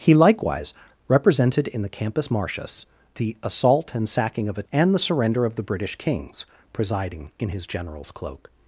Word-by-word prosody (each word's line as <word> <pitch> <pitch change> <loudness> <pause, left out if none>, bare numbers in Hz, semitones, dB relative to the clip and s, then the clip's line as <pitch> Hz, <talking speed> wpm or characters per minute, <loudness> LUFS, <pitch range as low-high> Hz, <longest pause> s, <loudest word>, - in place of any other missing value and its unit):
He 160 - +8
likewise 190 +8 +4 0.3
represented 140 - +4
in 110 -4 -5
the - - -4
Campus 110 +9 -3
Martius, 105 -4 -3 0.3
the 110 -1 -4
assault 135 +4 +3
and 110 -3 -1
sacking 110 0 0
of 105 - -7
a 105 - -5
and 170 +7 +4
the - - +5
surrender 125 -9 +2
of 115 -1 -2
the 110 - -4
British 100 - -5
kings, - - -5 0.3
presiding 90 -8 -4
in - - -3
his 95 -3 -7
general's 75 -4 -7
cloak. - - -12
115 Hz, 175 wpm, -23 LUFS, 100-145 Hz, 0.3 s, He